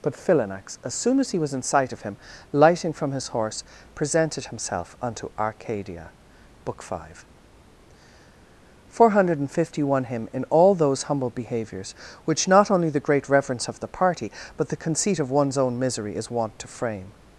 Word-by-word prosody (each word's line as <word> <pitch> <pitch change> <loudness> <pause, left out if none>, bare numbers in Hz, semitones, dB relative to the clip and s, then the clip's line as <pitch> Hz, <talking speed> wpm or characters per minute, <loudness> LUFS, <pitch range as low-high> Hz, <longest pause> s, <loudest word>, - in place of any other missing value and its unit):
But - - -3
Philanax, 95 -1 -1
as 130 - -6
soon 250 +3 +2
as 265 - 0
he 190 - -1
was 150 -4 -2
in 130 -2 -5
sight 130 -1 +2
of - - -12
him, 105 -2 -9 0.4
lighting 160 +3 +5
from 150 -2 -4
his 135 -2 -5
horse, 110 -2 -4 0.3
presented 155 -2 0
himself 100 -7 -7
unto 120 -3 -7
ARCADIA, 105 -5 -7 0.5
Book - - -9
five. - - -12 1.6
Four 230 0 +6
hundred 170 -9 +2
fifty 160 -1 -2
one 135 -2 +1
him 120 -4 -7
in 130 0 -4
all 180 +6 +7
those 145 -7 +1
humble 140 -4 -2
behaviours 110 -6 -7 0.3
which 160 +5 +1
not 200 +2 +8
only 175 -5 +3
the 145 -1 -1
great 140 0 +1
reverence 135 -3 +2
of - - -9
the - - -8
party, 170 - -1 0.2
but 155 - -3
the 155 - -3
conceit 165 +4 0
of 140 -4 -2
one's 140 0 +2
own 125 -3 +1
misery 115 -5 -3
is 110 - -6
wont 115 -3 -4
to - - -12
frame. 105 -4 -7
135 Hz, 175 wpm, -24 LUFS, 115-160 Hz, 1.6 s, not